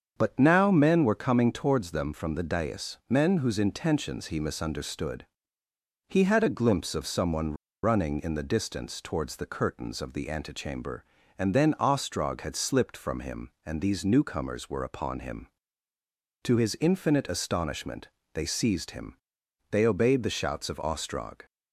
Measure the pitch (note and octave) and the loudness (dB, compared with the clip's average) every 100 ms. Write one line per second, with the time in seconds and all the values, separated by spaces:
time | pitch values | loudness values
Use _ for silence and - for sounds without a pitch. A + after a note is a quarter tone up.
0 | _ _ A2 - C#3+ F3+ G3+ F3 D3 E3+ | _ _ -2 4 6 8 6 6 6 6
1 | C3 G2+ - B2 A#2 - C#3+ C3+ F2 D#2+ | 4 2 2 4 4 2 0 0 0 -4
2 | C#2+ D2 E2 D#2 D#2+ E2+ D2+ G1+ - - | -4 -4 -4 -4 -2 -2 -2 -6 -12 -14
3 | _ C3 D#3 F#3+ B2+ G2+ G2+ - E3 D3 | _ 2 4 2 0 2 0 0 0 0
4 | - A#1+ - D#2+ D2+ - D#2+ C#2+ - - | -2 -8 -6 -4 -4 -4 -4 -4 -8 -6
5 | D#2 B1+ - _ _ _ _ _ _ _ | -6 -6 -14 _ _ _ _ _ _ _
6 | _ F#3+ F#3+ A3 G#3 B2+ A#2+ F#2 - D#2+ | _ 2 4 4 2 2 2 2 0 -6
7 | - - F2+ D#2+ D#2 D2+ _ _ G#2 A2+ | -4 -2 0 0 -2 -6 _ _ 0 2
8 | D#2 D2 E2 D2+ C#2+ A2+ - - A#1+ - | 2 -2 -2 -4 0 -2 -2 -8 -10 -12
9 | - E2 D2 - D2+ - G#2 - A#1+ A1+ | -6 -4 -4 -8 -10 -4 -4 -2 -10 -8
10 | C#2 C#2+ C2 D#2 D2 C#2 D#2 C2 C2+ A#1 | -8 -6 -4 -6 -6 -10 -8 -8 -8 -10
11 | _ _ _ - F#2+ G#2+ D#3 - A#2+ C#3 | _ _ _ -2 2 4 4 4 0 0
12 | - F#2+ C#2+ C2 D#2 - - C3 A2 - | -2 -2 -2 -4 -6 -6 0 2 0 -4
13 | - B1+ C2 A#1 A#1+ _ - D#2+ G2 F#2+ | -6 -6 -6 -10 -12 _ -8 -2 -2 0
14 | F#2 B2+ D3+ E2 C2 B1 - C#2 C2 - | 4 4 2 -4 -6 -8 -8 -6 -6 -6
15 | C#2 B1+ A#1+ A1+ A1 _ _ _ _ _ | -6 -6 -8 -10 -14 _ _ _ _ _
16 | _ _ _ _ - A#2 A2 - D#3+ F#3 | _ _ _ _ 2 2 2 2 2 2
17 | E3 C#3+ - F2+ - F#2 D#2+ C2 - A#1 | 4 2 2 -6 -2 -2 -2 -4 -8 -10
18 | - _ _ - D#2 - A#2+ F2 - A#1+ | -14 _ _ -6 -4 0 0 0 -4 -12
19 | A1 - _ _ _ _ _ G#2 A2+ F#2 | -12 -16 _ _ _ _ _ 2 2 4
20 | A#2+ C3+ G#2 - C#2+ D2 - D2+ D#2 D#2+ | 4 4 0 -2 -4 -4 -6 -6 -6 -6
21 | - C2+ A1 - - _ _ | -6 -6 -8 -16 -20 _ _